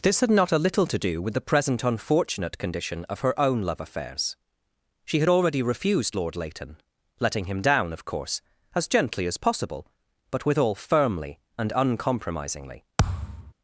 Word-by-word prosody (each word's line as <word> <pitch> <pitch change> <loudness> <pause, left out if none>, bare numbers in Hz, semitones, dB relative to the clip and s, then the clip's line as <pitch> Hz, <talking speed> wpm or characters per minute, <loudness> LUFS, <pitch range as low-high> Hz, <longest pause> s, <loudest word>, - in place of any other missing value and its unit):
This 190 +1 +4
had 250 -3 +4
not 190 -4 +6
a 160 - +6
little 185 +3 +3
to - - -1
do 85 -4 -2
with 110 +3 -4
the 130 - -2
present 140 -6 +2
unfortunate 115 - 0
condition 85 -2 -5
of 100 +2 -7
her 130 +1 +1
own 130 -5 +3
love 85 -5 -3
affairs. - - -4 0.7
She 155 - +1
had 155 +4 +4
already 175 -6 +4
refused 125 - +1
Lord 90 -4 -3
Leighton, 80 -2 -9 0.4
letting - - 0
him 95 0 -4
down, 140 -13 +4
of - - -11
course, - - -4 0.3
as - - +1
gently 95 - +2
as 90 - -2
possible, - - -2 0.4
but - - -4
withal 145 -8 +3
firmly 100 - +1 0.2
and 110 -2 -2
uncompromisingly. 85 - -2
115 Hz, 165 wpm, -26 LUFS, -, 0.7 s, not